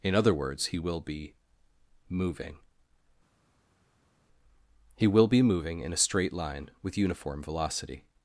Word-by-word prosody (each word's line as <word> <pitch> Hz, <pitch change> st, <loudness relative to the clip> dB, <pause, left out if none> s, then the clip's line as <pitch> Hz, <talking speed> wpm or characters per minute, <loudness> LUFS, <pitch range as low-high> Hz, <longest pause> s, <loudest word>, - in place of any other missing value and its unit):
In 95 Hz, 0 st, +1 dB
other 110 Hz, -, +6 dB
words 70 Hz, +2 st, -2 dB
he 90 Hz, -, -5 dB
will 85 Hz, -1 st, -4 dB
be 75 Hz, 0 st, -10 dB, 0.7 s
moving. 90 Hz, -4 st, -5 dB, 2.4 s
He 110 Hz, -, +4 dB
will 110 Hz, +2 st, +7 dB
be 125 Hz, 0 st, +6 dB
moving 85 Hz, -8 st, +1 dB
in 85 Hz, +1 st, -7 dB
a -, -, -7 dB
straight 95 Hz, -2 st, +3 dB
line 75 Hz, -4 st, -7 dB
with 95 Hz, 0 st, -7 dB
uniform 85 Hz, -7 st, -2 dB
velocity. 75 Hz, -3 st, -5 dB
85 Hz, 130 wpm, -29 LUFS, 75-95 Hz, 2.4 s, will